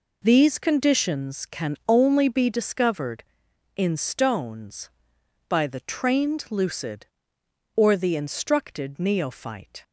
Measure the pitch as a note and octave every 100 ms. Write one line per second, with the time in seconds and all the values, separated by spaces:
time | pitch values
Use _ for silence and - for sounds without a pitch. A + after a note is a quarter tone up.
0 | _ _ G#3 B3 D4 - - D4 C#4+ C4+
1 | - C#3 C3+ C#3 - - D#3 D3+ - A#3
2 | C4+ C#4 C#4 A#3+ B3 A#3 - - A#3+ G3+
3 | C3 A2+ _ _ _ _ _ - F#3 D#3
4 | - - C4 A3 A#2+ A2 G#2 - - _
5 | _ _ _ _ _ E3+ D3 B2+ - -
6 | B3+ C4 C#4+ D4+ - G#3 F#3 - B2 G#2
7 | - _ _ _ _ _ _ - G#3+ G3+
8 | F3+ D#3 D3 - - D4 - - C#3 C#3+
9 | F#3 G3+ C#3 - A#2+ G#2 - - _